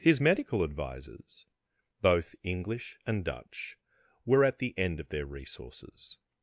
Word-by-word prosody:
His 160 -4 +7
medical 185 - +4
advisers, 70 -4 -6 0.6
both 85 -2 +4
English 90 +7 -4
and 105 -5 -1
Dutch, 60 0 -6 0.5
were 135 +3 +7
at 135 - +3
the 125 -2 -1
end 85 -4 +1
of 75 - -9
their 75 -2 -3
resources. 70 -1 -10
90 Hz, 130 wpm, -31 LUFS, -, 0.6 s, His